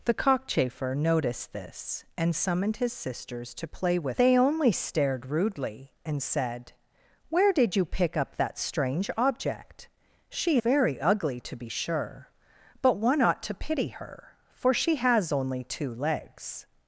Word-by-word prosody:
The 235 - +3
cockchafer 135 - +1
noticed 150 -5 0
this, - - -5
and 165 0 +1
summoned 185 +5 +2
his 245 -1 0
sisters 120 - -7
to 165 - -7
play 175 +3 -1
with 145 - -1
they 250 0 +6
only 275 0 +4
stared 135 -6 0
rudely, 145 - -3
and 150 -3 -3
said: 120 -2 -1 0.6
'Where 385 +4 +4
did 240 - +3
you 185 - +3
pick 170 -1 -1
up 140 - -2
that - - -2
strange 150 +6 -1
object? 260 +3 -2 0.4
She 340 - +1
very 240 - +3
ugly 155 - +1
to 130 - -9
be 120 -1 -10
sure, 160 +7 -4 0.5
but 255 -3 +5
one 245 +8 +2
ought 245 - +3
to 210 - -4
pity 315 +10 -2
her - - -13 0.2
for 255 - +3
she 320 +5 +2
has 235 - +3
only 130 -3 -1
two 130 0 -5
legs.' 150 +6 -4
170 Hz, 155 wpm, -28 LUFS, -, 0.6 s, they